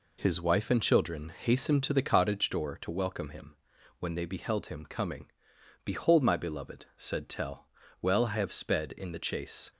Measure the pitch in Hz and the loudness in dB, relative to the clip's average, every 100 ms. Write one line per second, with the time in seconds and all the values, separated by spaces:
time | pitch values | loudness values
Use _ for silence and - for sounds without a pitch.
0 | _ - 98 85 85 87 - 120 - 113 | _ 0 0 2 2 2 4 0 4 4
1 | 85 80 78 - - 127 - 143 139 139 | 4 -6 -8 -4 2 2 4 2 2 0
2 | 127 98 92 104 - 90 76 71 - 87 | 4 4 4 0 0 0 -2 -4 -6 -2
3 | 92 - 73 76 71 - _ _ - _ | -2 -2 -8 -10 -14 -20 _ _ -20 _
4 | 87 85 87 95 - 107 - 78 78 - | -4 -2 -4 -4 -2 -2 -2 -10 -8 -4
5 | 98 71 - _ _ _ - _ - 98 | -4 -4 -12 _ _ _ -20 _ -6 0
6 | - 165 123 85 85 76 69 - - _ | 4 6 6 2 -2 -6 -8 -14 -18 _
7 | - 80 67 - 71 71 _ _ - _ | -4 -4 -4 -6 -6 -6 _ _ -20 _
8 | 92 98 117 107 98 - - 87 73 - | 0 2 2 -2 0 -2 0 -2 -2 -8
9 | 90 82 - 73 71 - - | -8 -6 -4 -4 -4 -6 -6